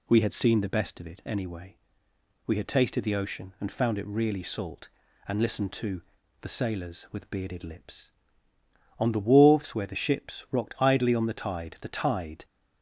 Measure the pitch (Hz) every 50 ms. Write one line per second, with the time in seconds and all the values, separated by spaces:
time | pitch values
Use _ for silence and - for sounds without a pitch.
0 | _ _ 127 113 107 104 - - - 117 113 110 98 92 - 107 98 - - -
1 | 87 85 85 - _ 127 113 101 92 87 87 85 90 95 - _ _ _ _ _
2 | _ _ _ _ _ _ _ _ _ - 113 101 104 - - 139 127 117 - 123
3 | 104 107 101 101 98 - - - 95 95 - _ 104 98 - - 131 117 107 101
4 | 95 101 101 110 113 110 101 92 87 - - - 98 82 - _ - - _ _
5 | _ _ _ _ _ - 101 104 113 110 - - 104 92 - - - 104 95 87
6 | - _ _ _ _ _ _ _ - - - - 131 113 110 98 90 87 85 -
7 | - - - 101 - _ - 98 92 92 92 85 87 82 80 - _ - - -
8 | - - _ _ _ _ _ _ _ _ _ _ _ _ _ _ _ _ _ -
9 | 113 117 107 107 98 110 131 143 143 147 151 147 - - - 110 98 95 95 -
10 | - - - - _ - - - - _ - 127 110 - - - 131 135 135 127
11 | 123 123 120 117 113 113 - - - 104 92 85 85 82 - - - 110 - -
12 | - 147 117 95 85 78 78 - - _ _ _ _ _ _ _